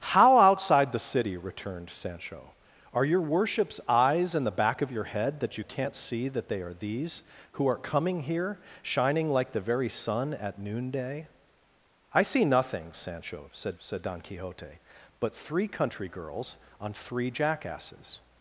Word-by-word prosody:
"How 255 0 +9
outside 190 -8 +7
the 115 - -1
city?" 110 -7 -1
returned 90 -1 -9
Sancho. 85 0 -10 0.4
"Are 125 +2 +3
your 175 +6 +3
worship's 190 +7 +1
eyes 150 +9 +5
in 155 -5 +1
the 100 - -2
back 115 +5 +2
of 140 -2 -1
your 110 -4 -3
head, 135 +9 -3
that 120 -2 -3
you - - -4
can't 135 +6 -5
see 120 +1 -2
that 135 -2 -5
they 95 - -3
are 85 0 -9
these 115 - -5 0.3
who 140 - 0
are 125 - +2
coming 170 +4 -1
here, 175 +7 -3 0.2
shining 145 +5 +2
like 130 -2 +1
the - - -1
very 120 +4 0
sun 120 +8 -2
at 100 -8 -7
noonday?" 130 +8 -5 0.9
"I - - +7
see 265 -5 +3
nothing, 130 - +1
Sancho," 85 -1 -10
said - - -6
said - - -8
Don - - -6
Quixote, 95 -2 -12 0.4
"but - - -1
three 185 +7 -3
country 110 - -3
girls - - -9 0.2
on 105 0 -6
three 125 +4 -4
jackasses." 155 +4 -3
130 Hz, 165 wpm, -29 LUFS, 105-155 Hz, 0.9 s, How